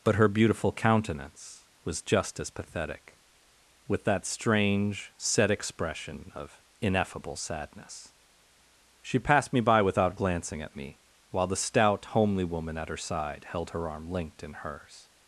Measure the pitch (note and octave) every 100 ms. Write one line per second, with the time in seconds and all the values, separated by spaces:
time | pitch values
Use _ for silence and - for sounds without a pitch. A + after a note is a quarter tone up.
0 | - G2+ G#2+ G#2 A2 - G2+ - A2+ A2
1 | G#2+ D2 C#2 - - - _ _ - E2
2 | - G#2 - - D#2 - - F2 D#2 -
3 | - _ _ _ _ _ _ _ - G2
4 | - F#2+ - - A#2+ G#2+ G2+ G2+ G2+ G2
5 | - _ - - G#2 G2+ - - E2+ D#2+
6 | - D2+ E2+ D2 D2 - _ _ G2+ F#2
7 | F2 - D2 C#2 - D#2+ C#2+ G2+ - -
8 | - _ _ _ _ _ _ _ _ _
9 | - B2 - D3 - C3 A2+ A2 F#2+ G2+
10 | F#2 F2+ F#2+ F2 - D2+ D#2 C#2+ C#2 -
11 | _ _ _ F#2+ F#2 F#2+ - B2+ G#2+ G2+
12 | - A2+ G#2+ F#2+ F2+ E2 D#2+ D#2+ D#2 D#2
13 | - E2+ D2 C#2+ - F2+ E2 E2+ E2 D#2
14 | E2 F2+ D#2+ - D#2+ D2 D#2 D2 - -
15 | - _